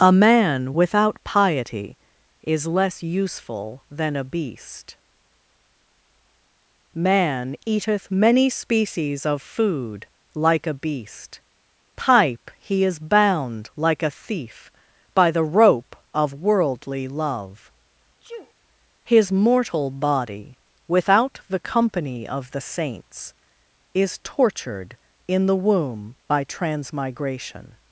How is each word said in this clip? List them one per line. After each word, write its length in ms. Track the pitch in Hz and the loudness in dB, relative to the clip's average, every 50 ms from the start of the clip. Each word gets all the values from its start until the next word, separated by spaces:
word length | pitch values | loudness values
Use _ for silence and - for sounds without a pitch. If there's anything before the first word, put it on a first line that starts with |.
| - | 8
A 80 | 185 | 8
man 600 | 185 190 208 220 240 233 208 165 139 131 127 131 | 8 8 6 6 6 4 4 2 0 -2 -4 -2
without 500 | 139 160 175 175 - 208 214 214 - - _ | 0 0 0 2 2 2 2 2 -2 -6 _
piety 720 | - - 202 202 185 160 135 120 - - 104 101 - 135 _ _ _ _ _ _ _ _ _ | -2 2 2 2 4 2 -2 -4 -4 -6 -8 -8 -8 -14 _ _ _ _ _ _ _ _ _
is 240 | - - 160 151 143 | -4 -2 -2 -2 -2
less 380 | 165 165 185 190 185 - - 165 | -2 0 0 0 0 -2 -6 -8
useful 800 | 165 170 190 196 180 - - - - 113 101 104 110 117 135 _ _ | -4 -2 -2 -2 -4 -6 -12 -12 -10 -8 -8 -8 -8 -12 -14 _ _
than 240 | 147 147 160 151 147 | -8 -4 -4 -4 -2
a 80 | 139 | -4
beast: 720 | 131 131 165 170 156 123 98 - - - - - - - - _ _ _ _ _ _ _ _ _ _ _ _ _ _ _ _ _ _ _ _ _ _ _ _ _ _ _ _ _ _ _ _ _ _ _ _ _ _ _ _ | -6 -6 -6 -6 -6 -6 -10 -14 -18 -20 -20 -20 -20 -20 -20 _ _ _ _ _ _ _ _ _ _ _ _ _ _ _ _ _ _ _ _ _ _ _ _ _ _ _ _ _ _ _ _ _ _ _ _ _ _ _ _
Man 640 | 165 170 185 196 196 180 156 135 127 123 127 139 - _ | -2 0 2 2 2 2 0 -2 -4 -4 -6 -8 -8 _
eateth 420 | 226 214 214 - 220 214 196 - - | -2 -2 -2 0 -2 -4 -4 -4 -4
many 400 | 196 190 208 226 240 262 262 269 | 0 2 4 4 4 4 2 2
species 800 | - - - _ 226 220 220 - - 175 156 143 143 139 - | 0 -6 -4 _ 0 0 0 -2 -2 -4 -4 -4 -4 -4 -2
of 160 | 151 147 143 | -2 -2 -2
food 640 | - - - - 220 208 175 139 123 110 107 101 - _ _ _ _ _ _ | -6 -10 -4 -2 0 0 0 -2 -4 -6 -8 -12 -14 _ _ _ _ _ _
like 340 | 156 156 160 165 156 - 165 | 0 2 2 2 2 0 -4
a 40 | |
beast; 680 | 147 135 - 156 147 131 107 - - - - - - - _ _ _ _ _ _ _ _ _ _ _ | -6 -4 -6 -6 -6 -6 -8 -12 -18 -20 -20 -20 -20 -20 _ _ _ _ _ _ _ _ _ _ _
pipe 520 | - - - 254 226 180 135 117 - _ - - _ | -4 2 4 6 6 4 2 -2 -6 _ -20 -20 _
He 240 | _ - 196 190 190 | _ -4 0 0 0
is 160 | 190 175 156 | 0 -2 -4
bound 680 | 156 156 208 208 208 202 185 156 135 120 113 110 104 - _ | -2 2 4 4 6 4 2 0 -2 -4 -6 -8 -10 -12 _
like 260 | 151 156 165 160 - 165 | -2 0 0 0 0 -2
a 40 | 151 | -4
thief 600 | - - - - 220 175 127 107 - - - - _ _ _ _ _ _ _ _ _ | -4 -8 -8 -6 -6 -6 -6 -10 -14 -20 -20 -20 _ _ _ _ _ _ _ _ _
by 180 | 190 180 170 | 4 4 4
the 100 | 156 165 | 4 0
rope 540 | 160 156 156 202 226 208 147 120 120 _ - _ _ _ - | -2 2 4 6 6 6 6 4 -2 _ -20 _ _ _ -2
of 180 | 151 151 143 | -2 -2 -2
worldly 760 | 139 143 165 208 214 196 165 143 127 120 - 139 135 135 131 131 | -2 -4 0 0 2 2 2 0 -2 -6 -8 -8 -8 -6 -8 -6
love; 640 | 139 147 156 147 131 110 98 95 98 - _ _ _ _ _ _ _ _ _ _ _ _ _ - 466 440 285 _ _ _ _ _ _ _ _ _ _ _ _ | -6 -4 -4 -4 -4 -6 -8 -10 -14 -20 _ _ _ _ _ _ _ _ _ _ _ _ _ -16 -16 -16 -16 _ _ _ _ _ _ _ _ _ _ _ _
His 260 | - 240 226 208 180 | 4 4 4 4 4
mortal 600 | 190 190 208 233 247 254 240 - - 156 143 135 | 2 2 4 4 4 2 0 -2 -2 -4 -4 -4
body 720 | 135 139 143 147 143 135 123 113 101 104 101 98 - _ _ _ _ _ _ - | -4 -2 0 0 0 0 -2 -4 -8 -12 -14 -16 -20 _ _ _ _ _ _ 0
without 540 | 165 180 - - 196 214 254 277 _ - _ _ | 0 0 4 4 4 4 4 0 _ -14 _ _
the 100 | 185 185 | -6 -6
company 680 | - - - 240 240 220 - 180 151 135 127 117 113 | -6 -2 0 0 0 2 0 -4 -6 -4 -6 -8 -8
of 260 | - 127 139 127 - | -6 -8 -8 -8 -8
the 100 | - 139 | -10 -10
saints 720 | - - - - 160 139 113 87 - _ - - - - _ _ _ _ _ _ _ _ _ _ _ _ _ | -10 -8 -6 -4 -4 -4 -6 -10 -14 _ -18 -18 -18 -18 _ _ _ _ _ _ _ _ _ _ _ _ _
Is 240 | 185 196 185 - - _ | -2 0 0 -4 -12 _
tortured 720 | - - - 262 214 - - - 131 107 95 92 - - _ _ _ _ _ _ | -10 0 2 2 2 2 -4 -10 -8 -8 -8 -10 -12 -16 _ _ _ _ _ _
in 200 | - 185 190 190 | -2 0 2 4
the 100 | 190 196 | 2 2
womb 600 | 190 185 208 208 185 156 131 117 107 104 107 123 _ _ | 2 2 2 2 2 0 -2 -4 -8 -10 -12 -16 _ _
by 180 | _ 147 147 139 | _ -2 -2 -2
transmigration. 1300 | - - - 175 160 151 151 143 - - 147 135 135 123 - 147 139 131 127 - - - 90 - - 110 _ _ _ | -4 -6 -4 -4 -2 -2 -4 -6 -8 -6 -6 -6 -6 -6 -6 -6 -6 -6 -6 -10 -14 -16 -16 -20 -20 -20 _ _ _